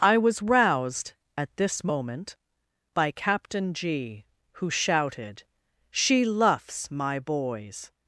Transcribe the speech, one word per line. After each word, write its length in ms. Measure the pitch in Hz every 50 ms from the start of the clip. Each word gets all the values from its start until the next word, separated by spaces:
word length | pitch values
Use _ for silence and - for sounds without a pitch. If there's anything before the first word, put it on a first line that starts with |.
| -
I 140 | 196 220
was 240 | 226 220 233 214 -
roused, 720 | 208 214 247 254 233 196 151 131 127 127 127 - - - _ _ _ _ _
at 180 | - 147 - _
this 260 | - 196 190 - - -
moment, 520 | 170 151 143 123 117 120 143 196 - - _ _ _ _ _ _ _ _ _ _ _ _
by 160 | 175 156 151
Captain 640 | - - - 202 202 202 _ - - 202 190 185 165
G, 500 | - - 170 156 139 127 113 107 104 - _ _ _ _ _
who 180 | _ - 190 170
shouted, 720 | - - - - 170 156 147 139 - - 110 104 104 - _ _ _ _ _ _ _ _ _ _
"She 340 | - - - - 269 254 247
luffs, 640 | 226 214 208 226 208 156 - - - - - - -
my 300 | 147 143 139 139 139 139
boys! 720 | 131 - 151 143 135 127 117 107 104 104 95 - - - _ _ _